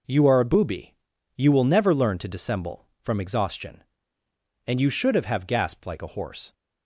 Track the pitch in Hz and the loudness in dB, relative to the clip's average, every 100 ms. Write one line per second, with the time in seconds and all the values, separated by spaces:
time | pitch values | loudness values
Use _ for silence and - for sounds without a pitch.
0 | - 135 143 131 123 196 156 90 - _ | 0 4 6 4 4 2 0 -4 -10 _
1 | _ _ _ - 143 139 127 185 196 147 | _ _ _ 0 4 4 4 4 4 2
2 | 120 92 95 - - 101 85 - _ _ | 0 -2 -6 -6 -4 -4 -4 -10 _ _
3 | - 104 92 113 98 - - - _ _ | -6 -4 -2 -2 -2 -6 -14 -16 _ _
4 | _ _ _ _ _ _ - 127 139 - | _ _ _ _ _ _ -4 0 0 0
5 | 254 214 110 107 92 117 90 - - 80 | 0 0 -2 -6 -2 -2 -2 -6 -10 -10
6 | 80 - 80 - - _ _ _ | -10 -8 -10 -10 -14 _ _ _